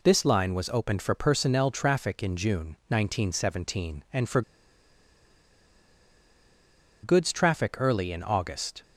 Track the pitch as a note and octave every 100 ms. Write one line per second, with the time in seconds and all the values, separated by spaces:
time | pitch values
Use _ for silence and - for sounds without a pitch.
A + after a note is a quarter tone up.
0 | - F#3+ D3 G#2 F#2 F#2 F2+ A#2+ - G2+
1 | - G2+ - C#3+ C#3 C3 C3+ - D3 C3+
2 | G#2 - G2 F2 G#2+ F#2 D#2+ D2+ _ A2+
3 | G2+ - G2 - G2+ F2+ E2+ G2+ E2 D2+
4 | _ C3+ A#2+ C3+ A2 _ _ _ _ _
5 | _ _ _ _ _ _ _ _ _ _
6 | _ _ _ _ _ _ _ _ _ _
7 | - F3+ E3 - F3 D#3 G#2+ - C3 A2
8 | F2+ E2+ G2 G2+ F2 - - - _